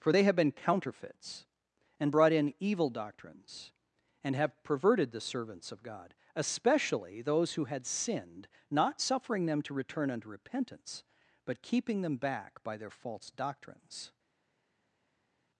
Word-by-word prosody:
For 155 - +4
they 190 +5 +8
have 200 -2 +6
been 150 -6 +5
counterfeits, 170 - -3 0.5
and 145 -1 +2
brought 160 +1 +8
in 145 -4 +3
evil 195 -6 +1
doctrines, 105 -4 -12 0.5
and 140 - 0
have 150 +2 -1
perverted 145 - +4
the 115 - -8
servants 110 -5 -7
of - - -18
God, - - -14 0.2
especially - - +2
those 155 +6 +2
who 155 - -1
had 135 -4 -6
sinned; 100 - -3 0.2
not 155 - +3
suffering 240 -8 +1
them 150 -2 +1
to 145 - -9
return 140 +2 -2
unto 115 -4 -6
repentance, 245 - -7 0.4
but - - -6
keeping 235 -4 0
them 165 -6 -1
back 135 +1 -5
by 110 -1 -6
their 105 -1 -12
false - - -11
doctrines. - - -9
150 Hz, 140 wpm, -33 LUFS, 125-175 Hz, 0.5 s, they